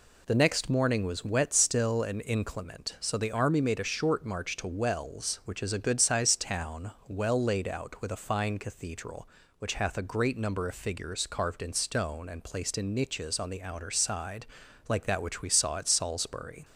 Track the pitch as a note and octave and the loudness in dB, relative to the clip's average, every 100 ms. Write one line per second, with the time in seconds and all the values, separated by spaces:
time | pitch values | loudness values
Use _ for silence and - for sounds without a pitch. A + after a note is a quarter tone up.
0 | - - - A#2 D#3+ - - C3 C3 A#2 | -20 -16 2 6 6 4 2 4 4 4
1 | F#2 F2 G#2 A#2 D3 - - A#2+ A2+ A#2 | 0 -2 0 2 4 4 4 4 4 2
2 | G#2 G#2 B2+ A2 G2+ - F#2 - - - | 0 -2 0 0 0 -4 -8 -8 -10 -6
3 | - G#2+ A2 A2 C3+ D#3 C3 G#2+ G2 - | -2 0 0 2 4 6 4 2 0 0
4 | D#3 D#3 A2 F2+ - - F#2+ F2+ A#2+ F2 | 2 2 0 -4 -4 -4 -4 0 0 0
5 | C#2 - - - - - G2 G2+ B2 A#2+ | -4 -6 -6 -4 -6 -4 -2 0 0 4
6 | - A#2 A#2+ - - F#2 E2 D#2+ G2 - | 4 4 4 2 0 -2 -2 -6 -10 -10
7 | - G2 G#2+ B2+ A#2+ G2+ F#2 E2+ E2 - | -8 -2 2 4 4 2 0 -4 -8 -8
8 | G2+ G2+ - G#2 G#2 G#2 G#2 - F2+ E2 | -6 -6 0 0 2 -2 -6 -8 -8 -8
9 | - E2+ - - - _ - - G2 - | -8 -10 -14 -20 -20 _ -6 0 0 -2
10 | F#2 A2 B2 A2 G#2+ F#2+ F2+ - G#2+ E2+ | -2 2 2 2 -2 0 -2 -2 -6 -4
11 | E2+ F#2 - - F2 - F2 - - A#2+ | -6 -4 -4 0 -2 -2 -4 -2 -2 0
12 | E2+ D#2 F2 E2+ - F#2+ E2+ - G2 A2 | -2 -4 -8 -10 -8 -4 -4 -2 0 0
13 | C3 - D#2+ D#2+ F#2 F#2 F#2 E2+ E2+ - | -2 -4 -4 -4 -4 -6 -6 -8 -2 0
14 | - F#2 E2 G#2+ - - - - - G#2+ | 0 0 -4 -8 -12 -18 -20 -18 -2 0
15 | - F#2 E2+ - F2+ - D#2 E2+ - - | 2 0 0 -4 2 4 4 -2 0 0
16 | F2 E2 - - - - - | 0 -4 -4 -6 -10 -14 -20